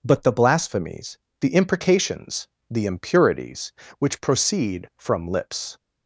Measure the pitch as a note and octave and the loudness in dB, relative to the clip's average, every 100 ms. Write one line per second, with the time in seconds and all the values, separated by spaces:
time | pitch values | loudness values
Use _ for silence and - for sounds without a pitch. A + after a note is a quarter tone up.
0 | A2+ C#3 C3 A2 A#2+ D#3+ - G2+ E2 D#2+ | 2 2 4 4 4 4 0 -6 -6 -10
1 | - - _ _ C3+ E3 F#3 F3+ - F#3 | -16 -20 _ _ 2 2 2 0 2 2
2 | - - - - - _ _ A2+ G2+ F2+ | 0 -6 -8 -12 -12 _ _ -2 -2 -4
3 | - F3+ C3 C#2 B1 C2 - _ - - | 2 4 4 2 -8 -12 -14 _ -20 -4
4 | C#3+ - - C3 - F#3 A2 F2+ - _ | -4 -2 -2 0 0 -2 -2 -4 -10 _
5 | - G2 E2+ F2+ - - - - _ _ | -2 -2 0 -4 -4 -12 -12 -16 _ _